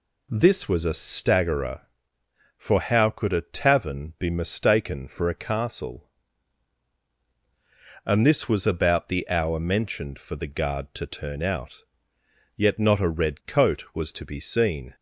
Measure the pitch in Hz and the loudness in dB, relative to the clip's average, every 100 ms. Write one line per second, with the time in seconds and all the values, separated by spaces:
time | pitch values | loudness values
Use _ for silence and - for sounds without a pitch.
0 | _ _ _ 110 165 196 - 87 82 73 | _ _ _ 4 4 4 0 0 0 -2
1 | - - - 95 85 73 65 65 _ _ | -4 -2 2 2 2 -2 -4 -8 _ _
2 | _ _ _ _ _ _ - 98 - 117 | _ _ _ _ _ _ 0 0 2 2
3 | 110 - 101 87 - - 139 139 80 69 | 2 0 -2 -2 -2 0 2 2 0 -8
4 | 78 - 87 85 85 - 120 110 - 71 | -10 -4 -2 -2 -4 0 2 2 0 -10
5 | 67 - 87 - - 110 117 - 65 60 | -10 -4 -4 -4 -4 -4 -4 -6 -10 -10
6 | _ _ _ _ _ _ _ _ _ _ | _ _ _ _ _ _ _ _ _ _
7 | _ _ _ _ _ _ _ _ - - | _ _ _ _ _ _ _ _ -20 -12
8 | - 104 127 151 - 107 107 87 90 85 | 0 4 4 2 0 0 0 2 2 2
9 | - 90 - 87 80 80 85 101 110 - | 0 -4 0 -2 0 -2 0 0 -2 -6
10 | 73 69 - 78 78 71 76 69 71 - | -8 -10 -10 -8 -6 -4 -2 -4 -8 -10
11 | 82 - 73 71 90 82 60 - _ _ | -10 -6 -6 -4 -4 -4 -8 -18 _ _
12 | _ _ _ _ _ - 104 - 107 101 | _ _ _ _ _ 0 2 4 2 4
13 | 90 80 80 71 - - 120 73 - - | 2 2 -2 -2 -2 2 4 2 -6 -8
14 | 78 - - 71 - 113 113 76 64 - | -8 -8 -10 -8 -4 0 0 -2 -12 -18